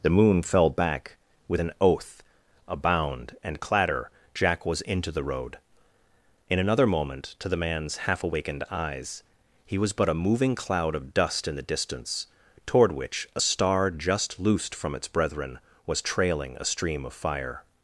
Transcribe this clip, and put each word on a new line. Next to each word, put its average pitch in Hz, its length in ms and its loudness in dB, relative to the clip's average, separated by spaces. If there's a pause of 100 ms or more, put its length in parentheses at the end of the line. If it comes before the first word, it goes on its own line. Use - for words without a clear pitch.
The 80 60 6
moon 95 320 6
fell 85 300 4
back. 78 460 -2 (300)
With 87 140 0
an 85 220 -4
oath, - 420 2 (440)
a 87 100 -6
bound, 73 640 -2
and 78 160 -6
clatter, 85 520 0 (220)
Jack 87 320 0
was 82 160 -2
into 92 300 -2
the 78 120 -4
road. 65 340 -6 (920)
In 90 80 2
another 110 300 4
moment, 73 520 -2
to 95 100 -6
the 90 80 0
man's 82 400 -4
half - 260 -2
awakened 78 480 -4
eyes, 76 520 -6 (420)
he 95 120 -4
was 98 160 0
but 95 160 2
a 80 60 2
moving 117 400 2
cloud 85 400 -2
of 67 180 -8
dust - 340 0
in 78 80 -4
the 71 60 -6
distance, - 680 -6 (380)
toward 117 280 6
which - 420 -6
a - 60 -2
star 95 500 2
just 90 520 -2
loosed 101 360 2
from 73 200 -4
its - 120 -8
brethren 73 520 -2 (280)
was 78 140 -2
trailing 76 580 0
a - 60 -10
stream 78 400 -2
of 62 80 -10
fire. 67 520 -6 (180)